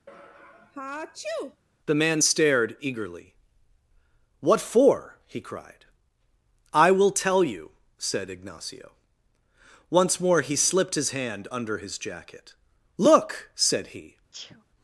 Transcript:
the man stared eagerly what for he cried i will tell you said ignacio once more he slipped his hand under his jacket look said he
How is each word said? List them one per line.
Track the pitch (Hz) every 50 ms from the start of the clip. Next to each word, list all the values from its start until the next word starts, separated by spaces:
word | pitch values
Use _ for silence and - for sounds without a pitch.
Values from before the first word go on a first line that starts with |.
| _ - - - - - - - - - - - - _ _ 285 269 277 277 302 320 - _ - - 622 659 587 349 269 _ _ _ _ _ _ _
the | - 151
man | 147 156 160 165 156
stared | 151 - - - 156 147 139 123 113 110 143 _
eagerly | 147 135 127 113 104 90 87 82 87 87 _ _ _ _ _ _ _ _ _ _ _ _ _ _ _ _ _ _ _ _ _ _
what | - 151 214 208
for | - - - 226 285 254 123 80 - - - _ _
he | _ - 120
cried | - - 107 85 73 78 - _ - _ _ _ _ _ _ _ _ _ _ _ _ _ _ _ _ _
i | - 151 160 180
will | 190 190 202 196
tell | 190 - - 190 185 196 180
you | 139 101 82 78 - _ _ _ _ _ _
said | - - - 107 95 92
ignacio | 92 90 92 98 82 80 - - - - - - _ _ _ _ _ _ _ _ _ _ _ _ _ _ _ - - _ _ _
once | 156 180 185 175 - -
more | 175 180 175 160
he | 131 127 147
slipped | - - - 170 185 180 165 -
his | 156 135 -
hand | - 135 127 120 104 101 95 -
under | 123 120 120 107 107
his | 101 98 95 - -
jacket | - 107 90 85 76 - - - _ - - _ _ _ _ _ _ _ _
look | - 196 294 320 269 - - - - - _ _
said | - - - - 107 92
he | - - 98 78 78 _ _ _ _ - - - - - 226 214 _ _ _